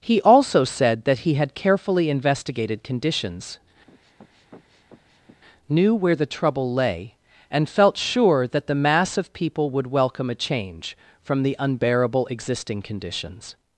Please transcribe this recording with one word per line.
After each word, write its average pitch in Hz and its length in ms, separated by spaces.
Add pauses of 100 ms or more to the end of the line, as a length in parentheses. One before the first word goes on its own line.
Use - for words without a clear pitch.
He 233 200
also 226 400
said 113 420
that 135 140
he 160 160
had 143 180
carefully 185 560
investigated 127 760
conditions, 120 760 (2000)
knew 180 260
where 180 220
the 151 100
trouble 135 480
lay, 117 420 (360)
and 147 180
felt 202 280
sure 165 500
that 147 200
the 147 80
mass 143 420
of - 160
people 151 380
would 131 160
welcome 131 420
a 120 60
change 95 640 (240)
from 135 220
the 135 160
unbearable 123 680
existing 117 540
conditions. 95 760 (200)